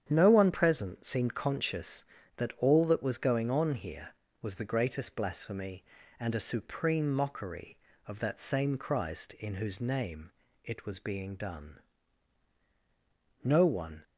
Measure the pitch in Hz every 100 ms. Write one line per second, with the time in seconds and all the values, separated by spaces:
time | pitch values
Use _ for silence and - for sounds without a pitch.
0 | - 151 190 226 196 - 170 156 92 95
1 | - 131 123 - 143 139 - 92 - -
2 | - - _ - 120 - 131 156 165 160
3 | 135 120 135 117 117 135 160 123 90 76
4 | - _ _ _ 110 - 107 113 127 -
5 | - - 101 - - 98 95 92 _ -
6 | - _ 117 110 - 117 - - 165 160
7 | 147 135 139 - 95 85 - - _ _
8 | - 104 107 - - 135 139 135 - 139
9 | 80 85 - - 107 95 107 92 120 135
10 | 101 78 80 _ _ _ - 113 - 98
11 | 107 98 95 98 101 80 76 - _ _
12 | _ _ _ _ _ _ _ _ _ _
13 | _ _ _ _ 123 151 180 98 80 78
14 | -